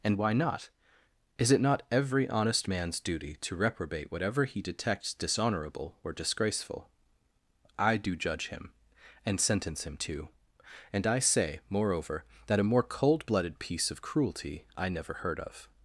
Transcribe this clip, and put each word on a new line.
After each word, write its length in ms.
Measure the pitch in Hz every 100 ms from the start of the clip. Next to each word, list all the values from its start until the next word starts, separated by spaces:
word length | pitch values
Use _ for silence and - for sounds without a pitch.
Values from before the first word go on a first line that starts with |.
"And 140 | 107 101
why 160 | 107
not? 360 | 117 160 - - _ _ _ _ _ _ -
Is 140 | 117
it 100 | 135
not 220 | 135 139 -
every 380 | 123 139 135 131
honest 400 | 110 110 - -
man's 320 | 90 87 -
duty 380 | - 82 71 73
to 140 | -
reprobate 560 | 87 110 - 80 80 73
whatever 340 | 85 92 131
he 160 | 135 101
detects 520 | 92 87 - 101 -
dishonorable 840 | - 85 - 117 92 76 - 78 -
or 100 | 82
disgraceful? 760 | - - - 110 - - - - _ _ _ _ _ _ _ _ -
I 200 | 104 110
do 180 | 98
judge 340 | 85 85 78 -
him, 240 | - - _ _ _ - -
and 140 | - 95
sentence 460 | - 101 - 80
him 120 | 80 71
too, 340 | - 73 73 _ _ _ - - -
and 140 | 101 107
I 140 | 127
say, 400 | - 127 82 76 _
moreover, 560 | 98 107 87 - 80 - - -
that 120 | 104
a 40 |
more 200 | 104 123
cold 440 | - - 139 156 -
blooded 340 | 104 87 -
piece 320 | - 85 -
of 100 | -
cruelty 640 | - 156 120 - 73 87 - -
I 100 | 92
never 240 | 90 -
heard 260 | - 90 78
of. 280 | - - - _